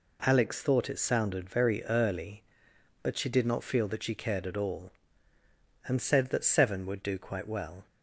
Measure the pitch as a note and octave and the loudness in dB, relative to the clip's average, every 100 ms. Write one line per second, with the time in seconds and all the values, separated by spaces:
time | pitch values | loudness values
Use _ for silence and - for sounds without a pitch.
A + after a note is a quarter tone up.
0 | _ _ - C3 A2+ - - C3 - - | _ _ 4 4 4 0 2 2 2 -4
1 | - A#2+ G#2+ - F2+ A#2+ B2 A2 - A#2 | 0 2 2 -2 -2 2 2 0 0 2
2 | A2 E2+ E2+ G2+ _ _ _ _ _ _ | 2 0 -8 -14 _ _ _ _ _ _
3 | C3 - C3 B2 A#2 A#2+ - B2 G#2 A2 | -4 -2 0 2 2 -2 0 0 0 -4
4 | - G#2+ - G2 F#2 G2 G2+ E2+ F#2 _ | -6 -4 -2 -2 -2 -4 -2 -4 -10 _
5 | _ _ _ _ _ _ _ _ - B2+ | _ _ _ _ _ _ _ _ -2 -2
6 | - C#3+ C3 - - - A#2+ G2 F#2+ G2+ | 4 2 2 0 2 4 4 2 -4 -4
7 | G2+ F#2+ - F#2+ G#2+ G#2+ D#2+ F2+ - _ | -4 -6 -6 -8 -4 -6 -6 -12 -18 _